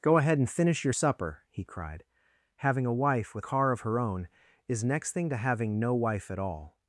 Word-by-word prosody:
"Go 155 +2 +7
ahead 160 -1 +4
and 125 -3 +3
finish 170 -4 +2
your 135 -3 +2
supper," 120 - 0
he - - -9
cried. 80 +1 -11 0.5
"Having 135 -2 +1
a 120 - +1
wife 125 -3 +1
with 105 - -8
car 135 0 +2
of 120 - -1
her 115 +1 -1
own 95 -7 -3 0.4
is 120 -3 -2
next 140 +5 0
thing 175 -2 -2
to 135 - -2
having 115 -3 -1
no 120 +2 +1
wife 110 -5 -1
at 95 - -6
all. 85 -4 -7
120 Hz, 220 wpm, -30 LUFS, 105-135 Hz, 0.5 s, Go